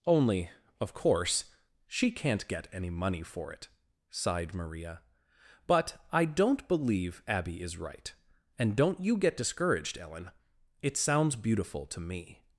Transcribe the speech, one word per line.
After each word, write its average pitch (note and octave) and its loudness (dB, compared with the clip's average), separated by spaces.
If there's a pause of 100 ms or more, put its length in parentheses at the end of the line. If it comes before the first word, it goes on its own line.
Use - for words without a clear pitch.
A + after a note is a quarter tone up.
"Only, A#2 4 (300)
of G#2 -4
course, - 0 (320)
she - 0
can't A#2+ -2
get - -8
any F2+ -6
money E2+ -2
for D#2+ -10
it," - -16 (420)
sighed F2 -2
Maria. E2 -8 (680)
"But - 0
I E3 4
don't G3+ 2
believe A2 2
Abby F2 -2
is E2+ -8
right, - -12 (440)
and A2 2
don't E3 4
you G#3 2
get F3+ 2
discouraged, A#2 -2
Ellen. E2 -12 (500)
It C#3 -2
sounds D3 2
beautiful G#2 -2
to - -10
me." E2+ -10 (140)